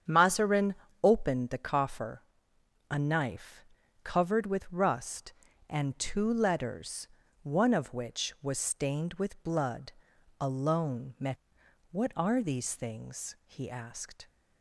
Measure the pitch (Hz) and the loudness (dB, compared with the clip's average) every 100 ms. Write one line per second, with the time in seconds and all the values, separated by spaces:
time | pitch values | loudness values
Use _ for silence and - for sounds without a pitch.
0 | - 165 180 - 214 202 202 190 - _ | 4 6 6 6 4 4 2 -2 -16 _
1 | 196 226 - 127 123 127 - 143 139 - | 6 6 2 0 -2 -4 0 0 0 -2
2 | 113 120 _ _ _ _ _ _ _ 147 | -8 -8 _ _ _ _ _ _ _ -2
3 | 147 160 131 85 - - - - _ _ | 2 2 0 -4 -16 -20 -20 -20 _ _
4 | - 180 175 220 214 196 - 180 190 120 | -2 0 2 0 0 -4 -4 2 2 2
5 | - - - - - _ - 151 139 - | -4 -12 -14 -20 -20 _ -6 -2 -2 -2
6 | - 202 214 233 208 170 120 92 - - | -2 0 0 2 2 2 -2 -6 -10 -12
7 | - - _ _ 147 156 247 202 127 123 | -14 -20 _ _ -2 2 4 4 0 -8
8 | 120 - - - 139 135 - - 139 143 | -8 -6 -8 -6 -4 -2 -4 -2 -2 0
9 | 165 - 202 - 165 165 131 117 135 - | -4 -2 -4 -4 -2 0 0 -4 -12 -20
10 | _ _ _ _ 139 131 143 165 156 123 | _ _ _ _ -4 0 2 2 0 -4
11 | 135 - 135 127 _ _ - _ _ 175 | -8 -6 -6 -6 _ _ -20 _ _ -4
12 | 262 - 175 254 190 127 - - 120 110 | -2 0 0 2 0 -2 -4 -6 -8 -8
13 | 127 127 - - _ - 123 123 117 - | -12 -12 -14 -16 _ -10 -8 -8 -12 -12
14 | - - - _ _ _ | -14 -16 -20 _ _ _